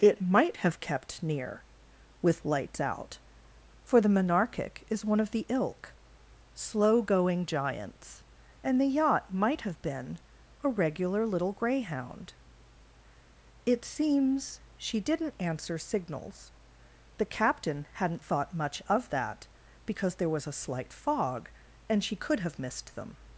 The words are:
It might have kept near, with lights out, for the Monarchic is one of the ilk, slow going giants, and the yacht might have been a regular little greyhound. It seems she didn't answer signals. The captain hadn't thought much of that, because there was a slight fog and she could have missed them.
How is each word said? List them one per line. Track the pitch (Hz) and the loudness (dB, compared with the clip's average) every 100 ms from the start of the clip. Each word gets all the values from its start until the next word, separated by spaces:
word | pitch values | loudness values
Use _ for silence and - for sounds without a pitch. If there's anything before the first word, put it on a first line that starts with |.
It | 202 - | 8 6
might | 180 196 339 - | 4 4 4 2
have | 175 - | 0 0
kept | - 139 - - | -4 -4 -4 -6
near, | 160 147 127 110 - - - - - - | -2 -2 -4 -10 -16 -20 -20 -20 -20 0
with | 175 160 | 2 2
lights | 151 139 - - | 0 -2 -2 -4
out, | 139 - - - - - - - - - | -2 -4 -8 -16 -20 -20 -20 -20 -20 -20
for | - 240 | 4 4
the | 208 | 6
Monarchic | 196 185 175 233 - - - - | 4 4 4 2 -2 -6 -10 -6
is | 214 | -4
one | 214 214 | 0 0
of | 214 | 0
the | 226 - | -4 -2
ilk, | 262 147 - - - - - - - - | -2 -2 -4 -18 -20 -20 -20 -20 -20 -20
slow | - - 214 208 233 | -14 -6 2 4 4
going | 208 190 180 180 | 4 2 4 0
giants, | 170 151 139 117 101 - - - - - - - | 0 0 -2 -4 -8 -14 -20 -20 -20 -20 -20 -6
and | 262 254 | 0 2
the | 277 | 4
yacht | 277 311 185 - | 4 4 2 0
might | 185 214 311 | 0 0 0
have | 214 160 | -4 -6
been | 156 135 135 170 - - - - | -6 -6 -8 -12 -14 -20 -20 -4
a | 285 | -2
regular | 208 160 156 180 202 226 | 2 0 0 -2 0 0
little | 180 180 | 0 -2
greyhound. | 202 233 269 202 139 123 - 170 - - - - - - - - - - - - - - | -2 0 0 -2 -8 -8 -12 -16 -18 -20 -20 -20 -20 -20 -20 -20 -20 -20 -20 -20 -6 0
It | 240 | 0
seems | - - 302 285 269 269 - - - | -2 -2 2 4 2 0 -4 -14 -20
she | - - 220 | -12 -4 -4
didn't | 196 320 320 - | 0 -2 -2 -4
answer | 175 156 - 165 | -4 -4 -6 -8
signals. | - 208 170 139 180 - - - - - - - - - | -4 -4 -4 -10 -10 -16 -20 -20 -20 -20 -20 -20 -20 -4
The | |
captain | 202 - 226 - - 143 147 | -4 0 0 0 -4 -6 -8
hadn't | - 180 165 | -4 -2 -2
thought | - 151 143 | -2 -2 0
much | 170 147 - - | -4 -4 -6 0
of | 214 - | 0 2
that, | 139 110 101 - - - - | -2 -2 -8 -16 -20 -20 -12
because | - 202 190 | -8 -2 -2
there | - 170 | 0 -2
was | 156 147 | -2 -4
a | |
slight | - - 127 - | -10 -6 -6 -8
fog | - - 294 143 123 - - - - - | -6 -2 0 -2 -4 -12 -20 -20 -20 0
and | 214 | 0
she | - | 0
could | 202 - 294 | -6 -2 0
have | 170 - | -2 -4
missed | 131 - - | -8 -8 -12
them. | - 101 - - | -14 -14 -16 -20